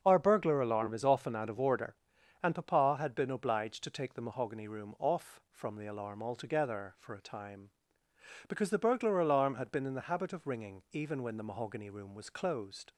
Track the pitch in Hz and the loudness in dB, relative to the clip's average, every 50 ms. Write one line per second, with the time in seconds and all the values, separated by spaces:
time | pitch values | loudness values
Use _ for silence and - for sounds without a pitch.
0 | _ 196 185 180 - 196 214 202 - 165 151 139 127 113 113 110 113 107 110 107 | _ 8 6 8 8 6 6 6 6 2 2 4 2 2 2 2 2 0 -2 2
1 | 120 135 139 127 - 139 117 110 110 110 107 113 131 139 127 107 110 - - _ | 6 6 6 6 4 -4 -4 -2 -4 -4 -2 0 2 2 2 2 0 -8 -10 _
2 | _ _ _ _ _ _ _ _ - 175 165 180 - - 175 156 139 139 147 131 | _ _ _ _ _ _ _ _ 0 0 0 0 -2 2 4 6 6 6 4 2
3 | 156 143 117 - 139 123 135 123 - 127 113 107 107 113 - - - 147 - - | -2 -4 0 -2 -2 -2 -2 -2 0 0 0 0 -2 -4 -8 -10 -10 -10 -6 -6
4 | 135 127 _ - 117 117 107 131 123 104 113 110 107 104 107 107 104 104 107 _ | -8 -6 _ -8 -8 -6 -4 -4 -4 -4 -4 -10 -10 -8 -8 -10 -10 -12 -10 _
5 | - 143 170 - - - - - _ _ _ - - 117 104 104 104 104 104 104 | 0 0 0 0 -4 -12 -20 -20 _ _ _ -8 -8 -8 -6 -6 -8 -8 -8 -6
6 | 101 104 101 104 113 120 123 - - 127 156 151 151 127 110 101 101 95 - _ | -8 -8 -8 -6 -6 -6 -6 -6 -6 -2 0 0 2 0 -2 -6 -6 -10 -14 _
7 | - - 110 98 _ - - 107 101 101 101 98 98 101 _ _ _ _ _ _ | -14 -14 -14 -14 _ -12 -12 -10 -10 -10 -12 -14 -16 -20 _ _ _ _ _ _
8 | _ _ _ _ - - - - - _ - - 214 185 214 202 - 226 254 240 | _ _ _ _ -20 -20 -20 -20 -12 _ -2 -2 0 0 0 2 4 2 2 2
9 | 240 220 202 180 170 151 143 139 135 139 135 131 127 - - 143 135 135 131 131 | 2 2 4 4 6 6 6 6 6 4 2 -2 -6 -4 -2 -4 -2 -2 -4 -6
10 | - - 175 175 190 175 202 165 _ 143 127 113 107 101 98 95 _ _ - 151 | -4 -4 -2 -2 -2 -4 -6 -8 _ -4 -4 -4 -6 -10 -12 -14 _ _ -6 -6
11 | 151 147 160 135 123 113 110 110 107 107 98 110 117 101 - 107 104 101 98 104 | -4 -4 -4 -4 -4 -4 -4 -6 -6 -6 -6 -6 -6 -6 -6 -10 -10 -10 -10 -12
12 | 98 95 98 107 104 - _ - - 185 160 120 101 98 - - - - _ | -12 -12 -12 -14 -14 -12 _ -4 -2 -2 -2 -2 -6 -8 -12 -16 -18 -18 _